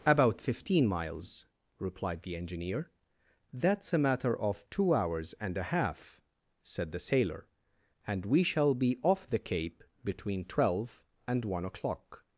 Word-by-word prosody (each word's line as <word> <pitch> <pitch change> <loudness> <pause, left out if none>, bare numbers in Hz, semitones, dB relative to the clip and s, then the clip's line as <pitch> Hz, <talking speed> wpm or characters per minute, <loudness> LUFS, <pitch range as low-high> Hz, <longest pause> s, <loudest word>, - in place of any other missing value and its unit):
"About 145 -6 +6
fifteen 140 - +3
miles," 85 -3 -2 0.3
replied 95 -2 -5
the 90 -2 -6
engineer. 85 +1 -5 0.6
"That's 185 +9 +1
a 165 - +5
matter 130 -4 +3
of 100 -1 -3
two 190 -5 +4
hours 85 - 0
and 100 -5 -5
a - - -1
half," - - -2 0.4
said 85 -3 -3
the 90 - -5
sailor, 120 - +1 0.6
"and 100 -2 -2
we 155 - +5
shall 145 -5 +4
be 125 0 +2
off 190 +3 +3
the 115 -4 0
Cape 80 -4 -4 0.2
between 95 -3 -4
twelve 105 +7 0 0.2
and 125 0 0
one 90 -4 -3
o'clock. 95 - -7
105 Hz, 145 wpm, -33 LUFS, 90-135 Hz, 0.6 s, About